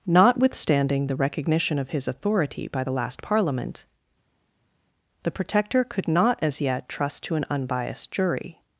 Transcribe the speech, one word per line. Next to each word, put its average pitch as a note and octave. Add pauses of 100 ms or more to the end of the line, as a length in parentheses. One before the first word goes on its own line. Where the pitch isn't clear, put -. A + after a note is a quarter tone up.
Notwithstanding E3
the C#3
recognition D3
of C3+
his C#3+
authority C#3
by C3
the C3+
last B2
parliament, C#3+ (1400)
the E3
protector G#3
could -
not F3+
as D3+
yet C3
trust -
to E3+
an D#3
unbiased B2+
jury. F3 (180)